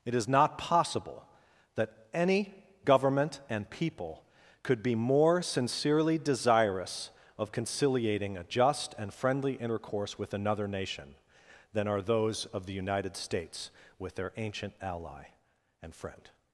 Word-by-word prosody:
It 120 +1 -3
is 120 -2 +1
not 145 +3 +5
possible 170 -2 0 0.5
that 110 0 -4
any 190 +4 +2 0.3
Government 140 +1 +4
and 110 -4 -5
people 155 - -6 0.4
could 125 -5 +1
be 120 +2 +1
more 150 +10 +5
sincerely 155 +1 +2
desirous 115 - +2 0.3
of 110 -1 -4
conciliating 115 -5 0
a 85 - -10
just 125 +9 +2
and 105 -3 -8
friendly 135 +1 0
intercourse 110 -4 -5
with 105 -1 -7
another 105 0 -1
nation 95 -8 -6 0.6
than 105 -1 0
are 100 -1 0
those 110 +1 0
of 105 -5 -8
the 100 - -8
United 95 -1 -3
States - - -6 0.3
with - - -10
their - - -5
ancient 105 -2 -6
ally 85 -7 -9 0.6
and - - -15
friend. - - -14
115 Hz, 135 wpm, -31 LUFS, 100-140 Hz, 0.6 s, not